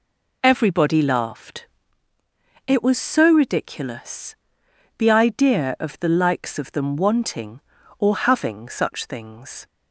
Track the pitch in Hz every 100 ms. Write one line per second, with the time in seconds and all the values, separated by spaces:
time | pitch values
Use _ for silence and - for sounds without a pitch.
0 | _ _ _ _ 262 254 214 175 147 156
1 | 143 127 113 - - - - _ _ _
2 | _ _ _ _ _ _ - 269 254 254
3 | - - 320 320 277 170 - - 135 117
4 | - - - - _ _ _ _ _ _
5 | 220 220 233 - 277 208 135 - 151 -
6 | 170 170 180 180 - - 135 151 139 143
7 | 196 233 226 117 107 113 _ _ _ -
8 | 202 208 - 254 123 104 120 - - -
9 | - 123 110 110 127 - - _ _